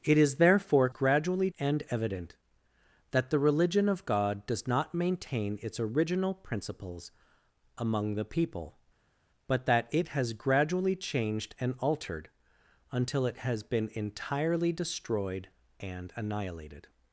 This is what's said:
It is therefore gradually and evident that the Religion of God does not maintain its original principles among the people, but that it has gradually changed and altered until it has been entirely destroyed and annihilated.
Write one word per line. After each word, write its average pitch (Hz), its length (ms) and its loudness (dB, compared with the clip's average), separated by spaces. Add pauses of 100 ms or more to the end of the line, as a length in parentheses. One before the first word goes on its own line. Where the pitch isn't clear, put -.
It 151 140 4
is 143 200 4
therefore 170 520 6
gradually 156 720 2
and 143 320 0
evident 98 440 -2 (760)
that 131 180 0
the 156 80 2
Religion 170 500 4
of 190 180 -2
God 104 420 0
does 113 180 -4
not 127 300 0
maintain 131 680 -2
its - 180 -8
original 165 540 0
principles 98 800 -10 (680)
among 107 380 0
the 104 100 -2
people, 90 540 -4 (640)
but 127 220 -2
that 117 240 4
it 160 180 0
has 123 240 -2
gradually 160 640 0
changed 107 640 -4
and 127 200 -2
altered 127 500 -4 (600)
until 127 360 0
it 113 120 -4
has 117 220 -4
been 110 320 -2
entirely 156 800 -2
destroyed 101 760 -4 (300)
and 90 360 -8
annihilated. 92 720 -8 (240)